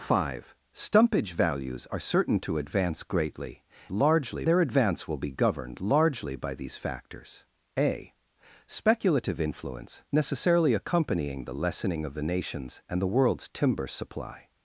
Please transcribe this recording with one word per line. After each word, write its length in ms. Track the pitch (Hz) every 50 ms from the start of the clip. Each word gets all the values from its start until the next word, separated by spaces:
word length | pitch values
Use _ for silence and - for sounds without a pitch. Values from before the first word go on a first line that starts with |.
Five, 540 | - - 131 98 80 71 65 58 - - - _ _ _ _
Stumpage 600 | - - - - 208 233 226 - 170 113 90 85
values 520 | 85 98 82 71 71 67 65 64 60 - -
are 80 | - 87
certain 400 | - - - 180 190 - 113 95
to 160 | - - 82
advance 460 | 78 71 - - 98 92 87 78 - -
greatly 600 | _ - 87 78 76 - - 71 65 - _ _ _ - - - -
largely 540 | 92 104 135 151 160 165 135 - - - 135
their 140 | 160 170 185
advance 460 | 175 127 110 135 117 101 85 - -
will 120 | - 78 69
be 120 | - 71
governed 500 | 67 - 117 110 85 69 64 62 62 -
largely 540 | 92 104 131 151 156 165 135 - - 71 67
by 200 | 62 60 71 67
these 220 | 71 69 62 -
factors: 680 | - - 76 65 60 _ _ - 58 - - - - _ _ _ _ _ _ _
a. 380 | 143 147 135 80 57 - - _ _ _ _ _ _ _ - - - _
Speculative 720 | - - - _ 214 226 - - 190 156 127 - - 85 67
influence 640 | 80 76 71 - - 69 64 60 57 - - - _ _
necessarily 600 | - 151 143 - 139 - - 180 170 170 165 143
accompanying 720 | 113 95 _ - - 175 156 - 95 85 73 71 69 67 62
the 80 | 65
lessening 540 | 64 71 82 87 82 - - 98 85 78 78
of 80 | 73 69
the 80 | 76
nation's 580 | 73 80 90 90 85 - - 78 65 64 - - _ -
and 140 | 90 92
the 100 | 95 92
world's 360 | 101 131 135 117 90 - - -
timber 380 | _ - 147 135 104 - 67
supply. 600 | 67 - - - - - - 65 - - - - _ _ _